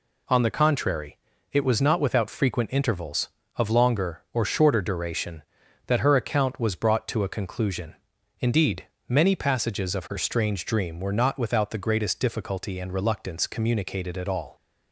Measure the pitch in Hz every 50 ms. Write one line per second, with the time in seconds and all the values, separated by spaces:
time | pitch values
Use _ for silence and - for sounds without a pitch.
0 | _ _ _ _ _ - 131 123 120 113 - - 151 156 151 - - 101 85 76
1 | 76 73 - _ _ _ _ _ _ _ - 139 156 131 117 104 135 143 160 -
2 | 151 123 - 123 110 - - - 143 127 - 127 117 - - 139 139 - 101 87
3 | 85 73 71 - - - _ _ _ _ _ - 117 101 113 117 123 123 120 104
4 | 95 87 85 - _ _ _ 117 107 - - - 156 151 123 107 90 98 92 85
5 | 85 85 85 - - 90 85 78 - _ _ _ _ _ _ _ _ - 127 107
6 | 101 143 143 127 - - - 147 135 131 - - 120 107 92 - - 110 107 -
7 | _ - - 110 98 92 - 113 98 90 - - 113 101 90 - 85 80 - _
8 | _ _ _ _ _ _ _ _ 131 123 117 156 165 120 90 87 - _ _ _
9 | _ - 123 139 170 196 190 - - 143 131 123 - 117 101 - 95 92 90 95
10 | - - 101 92 - - - 120 110 107 101 95 - - 113 110 95 85 80 85
11 | 92 98 101 107 123 135 - - 120 - - 110 107 - - 101 95 113 110 110
12 | 104 98 - _ - 117 - 110 - - 98 92 - - 92 90 92 92 90 95
13 | 95 110 107 - - 95 82 82 - - - - 110 117 120 110 95 - - 95
14 | 90 90 85 90 90 98 95 87 73 - - _ _ _ _ _ _ _